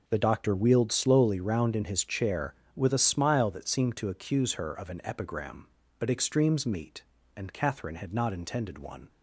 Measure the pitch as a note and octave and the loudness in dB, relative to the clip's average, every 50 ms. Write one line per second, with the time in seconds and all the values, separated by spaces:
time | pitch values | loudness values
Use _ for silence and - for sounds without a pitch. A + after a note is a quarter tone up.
0 | _ _ A#2 G2+ - A2 A2 - - G#2+ G2+ F#2 G#2+ A#2+ B2 B2 A#2+ - - - | _ _ 0 2 4 2 2 2 2 -2 0 4 6 6 6 6 6 2 -2 0
1 | - C3 B2+ C3+ B2 A2 G2+ F2+ F2+ G#2 A2 A#2 A#2+ A#2 A2 A2 G2+ F2 G2 F2+ | 4 6 6 6 6 4 2 0 -2 0 0 2 2 2 0 -2 -4 -2 -2 -4
2 | - - - - A#2+ G#2+ F#2 D#2+ C#2+ C2+ - _ _ _ _ - C3 C3 C3+ B2+ | -2 -2 -2 -2 0 0 0 -2 -4 -6 -10 _ _ _ _ 0 2 2 2 2
3 | - - - D3 C#3 D3+ D3+ C#3 A#2 G#2 F2+ - - - - C3+ B2+ B2 A2+ - | 2 2 2 2 2 4 4 4 2 2 -2 -6 -8 -4 -2 0 0 0 -2 -2
4 | - G2 F2+ _ - - C#3 C#3 C3 A#2 - - F2 D#2 - - - E2+ F2 F2 | -4 -4 -4 _ -4 -2 0 0 0 0 -2 -4 -6 -6 -6 -8 -10 -10 -10 -8
5 | - - - - G2+ - - D2+ D2 C2+ - - - _ _ _ _ _ _ _ | -8 -8 -6 -6 -8 -6 -6 -8 -8 -10 -12 -16 -18 _ _ _ _ _ _ _
6 | A#2 A2 B2+ - - - - D3+ D3+ D#3 D#3+ D3 - A#2+ G2+ E2+ D2+ - _ - | -2 -2 0 0 -2 -2 2 2 2 2 2 0 0 -2 -4 -4 -6 -10 _ -20
7 | _ _ _ _ _ _ _ - F#2+ F#2+ - - C#3+ C#3+ - - - D#2+ D#2+ E2+ | _ _ _ _ _ _ _ -12 -12 -12 -4 -2 -2 -2 -2 -4 -8 -10 -8 -8
8 | G#2 F2 G2 A#2 A#2+ A2+ G2 F2 E2+ - - B2 A2+ G2 D2 C#2+ C#2+ C2+ C2+ B1+ | -10 -6 -4 -2 -2 -2 -4 -6 -8 -6 -6 -6 -6 -6 -10 -12 -14 -14 -14 -14
9 | C2+ - _ _ | -18 -20 _ _